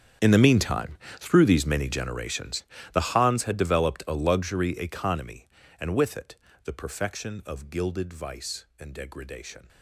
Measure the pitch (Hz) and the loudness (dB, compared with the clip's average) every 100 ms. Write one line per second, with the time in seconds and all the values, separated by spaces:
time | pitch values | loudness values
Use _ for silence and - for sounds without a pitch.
0 | _ _ 107 104 135 123 - - - - | _ _ 6 8 8 6 2 -4 -4 -14
1 | - - - 180 139 82 76 73 67 64 | -18 -16 4 6 8 6 4 0 -2 -4
2 | 62 60 58 - - - _ - - - | -6 -8 -6 -8 -8 -10 _ -20 -4 -2
3 | - 117 123 120 - 104 87 85 82 - | 0 4 4 2 -2 -2 2 4 2 -2
4 | - 78 80 92 90 95 90 - 87 - | -6 -2 2 2 0 -2 -2 -2 -8 -4
5 | 98 85 60 57 _ _ - _ 85 101 | -4 -4 -6 -16 _ _ -20 _ -4 -2
6 | 147 - - - _ _ - - 69 - | -2 -4 -14 -20 _ _ -12 -10 -12 -6
7 | 104 - 110 107 - 71 71 85 90 90 | -6 -6 -10 -10 -10 -12 -8 -4 -4 -4
8 | 90 82 73 67 - - _ _ 73 69 | -8 -10 -12 -10 -12 -12 _ _ -14 -14
9 | 67 - 65 64 - - - _ | -14 -14 -14 -14 -16 -18 -20 _